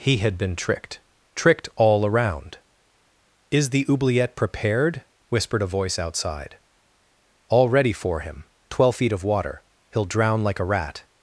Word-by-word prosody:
He 135 -1 +3
had 110 -5 -1
been 90 0 -4
tricked, - - -4 0.4
tricked - - +3
all 105 -2 +5
around. 105 -9 -1 0.9
"Is 145 -1 +3
the 135 +1 +1
oubliette 125 -3 +2
prepared?" 120 - -1 0.3
whispered 115 -1 0
a 100 - -1
voice 95 0 -2
outside. 85 -4 -5 0.9
"All 125 +2 +5
ready 130 -3 +4
for - - -4
him. - - -13 0.3
Twelve 125 -2 +4
feet 120 -2 0
of 100 -2 -4
water. 105 -1 -2 0.3
He'll 110 - 0
drown 110 +3 +1
like 100 -1 -2
a 90 - -3
rat." 95 -8 -3
110 Hz, 150 wpm, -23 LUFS, 95-125 Hz, 0.9 s, all